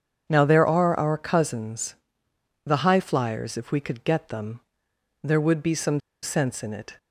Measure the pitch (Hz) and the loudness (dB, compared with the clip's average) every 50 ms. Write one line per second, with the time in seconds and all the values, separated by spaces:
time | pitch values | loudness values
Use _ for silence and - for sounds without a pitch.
0 | _ _ _ _ _ _ 160 147 143 143 156 160 160 - 160 175 180 175 170 - | _ _ _ _ _ _ 4 4 6 6 6 6 6 4 2 2 2 2 2 0
1 | 151 151 156 151 - - - 170 151 - - 117 110 110 113 117 - - - _ | 0 -2 -2 -4 -4 0 0 0 2 0 -4 -8 -8 -8 -8 -10 -10 -12 -12 _
2 | _ _ _ _ _ _ _ _ _ _ _ _ _ 147 151 135 135 185 185 190 | _ _ _ _ _ _ _ _ _ _ _ _ _ -2 -2 2 4 4 4 4
3 | - - - 139 123 113 110 113 120 113 - 117 117 - 151 147 - - 131 120 | 2 0 -2 0 0 -2 -4 -6 -8 -8 -8 -10 -6 -4 -4 -4 -4 -6 -10 -4
4 | _ - 160 156 - _ 117 110 107 107 117 120 _ _ _ _ _ _ _ _ | _ 0 0 0 -2 _ -10 -8 -8 -10 -10 -12 _ _ _ _ _ _ _ _
5 | _ _ _ _ - 143 156 156 151 160 165 156 143 170 160 147 - 160 147 147 | _ _ _ _ -2 0 0 2 4 2 0 2 0 -2 -2 -2 -2 -2 -2 -2
6 | _ _ _ _ - - - 165 143 123 - - - 107 107 101 110 - - _ | _ _ _ _ -14 -4 -2 0 0 0 -4 -6 -10 -10 -10 -10 -12 -16 -20 _
7 | _ _ | _ _